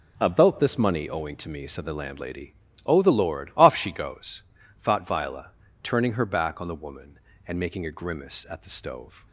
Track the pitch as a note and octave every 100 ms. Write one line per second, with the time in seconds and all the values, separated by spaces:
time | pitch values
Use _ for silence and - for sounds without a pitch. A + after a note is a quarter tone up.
0 | _ - G2+ F2+ F#3 - C#3 - G#2 E2+
1 | D2+ D#2 D2+ C#2+ D#2 D2 C#2 - D#2+ D2+
2 | C#2 C2+ B1+ C2 C#2+ _ _ - - E3+
3 | F#3+ A#2 F2 D2 C#2 - D#3+ - G#2 D#2
4 | C#2+ C2 - - _ _ - - - G#2
5 | F2 E2+ C#2+ C2+ - _ _ _ - A#2+
6 | B2 A2+ G#2+ F#2 E2 - F2 D#2 D2+ C2+
7 | C#2+ D2 _ - - F2 F2 G2 E2 D#2
8 | F2 D#2+ C2+ - - F2+ - - D2 B1+
9 | - - -